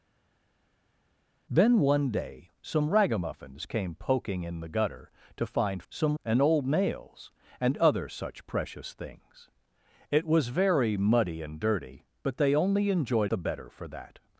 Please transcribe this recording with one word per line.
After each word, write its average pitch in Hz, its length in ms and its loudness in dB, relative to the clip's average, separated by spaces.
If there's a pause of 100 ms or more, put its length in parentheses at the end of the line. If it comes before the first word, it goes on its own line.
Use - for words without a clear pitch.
(1500)
Then 214 300 6
one 143 300 2
day 73 400 -6 (120)
some 151 280 -2
ragamuffins 87 760 -2
came 92 300 -4
poking 104 480 -2
in 85 160 -6
the 82 80 -8
gutter 78 420 -4 (280)
to 120 80 -2
find 101 440 -2
some 151 340 0
and 113 180 2
old 147 260 2
nails, 139 640 -2 (280)
and 131 200 0
other 110 280 2
such - 380 -10
precious - 480 -6
things. - 560 -14 (600)
It 160 160 2
was 151 220 2
very 139 460 2
muddy 98 460 2
and 78 180 -8
dirty, 78 460 -2 (160)
but - 160 -6
they 139 160 2
only 196 380 2
enjoyed 117 400 2
the 110 80 0
better 76 320 -6
for 85 180 -12
that. 71 320 -14 (200)